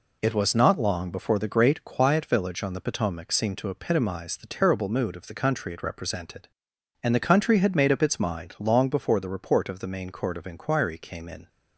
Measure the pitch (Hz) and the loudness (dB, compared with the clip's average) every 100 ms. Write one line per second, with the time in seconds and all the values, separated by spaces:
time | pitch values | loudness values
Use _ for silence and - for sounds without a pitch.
0 | _ _ 113 107 101 113 131 190 107 87 | _ _ 0 2 2 6 6 6 0 0
1 | 90 87 - 104 107 113 120 156 - - | -2 -6 0 0 2 4 4 2 -6 2
2 | 131 156 - 117 90 90 98 92 - - | 2 2 0 0 0 -6 -6 -4 -6 -2
3 | 107 85 85 - 107 95 104 92 - 165 | -2 -2 -4 -2 -2 -4 -6 -8 -2 0
4 | 107 85 85 - - - 190 117 98 120 | 0 -4 -10 -12 -14 0 2 2 0 0
5 | 110 87 - - 135 127 - 85 85 - | -2 -6 -14 -2 -2 0 -6 -8 -8 -8
6 | 90 92 85 85 _ _ _ _ _ _ | -8 -8 -10 -16 _ _ _ _ _ _
7 | 120 120 - 190 - 214 202 170 139 139 | 0 0 4 4 6 2 4 2 2 2
8 | 151 - 90 82 82 - 107 120 131 139 | 0 0 -2 -4 -12 -4 2 4 4 0
9 | - 107 92 95 - 123 87 98 95 95 | 0 0 0 -8 0 0 0 -8 -6 -6
10 | 92 - 95 85 90 85 - 156 101 80 | -8 -6 -6 -6 -10 -10 -2 0 0 -4
11 | - 85 85 85 - _ _ | -12 -12 -12 -14 -18 _ _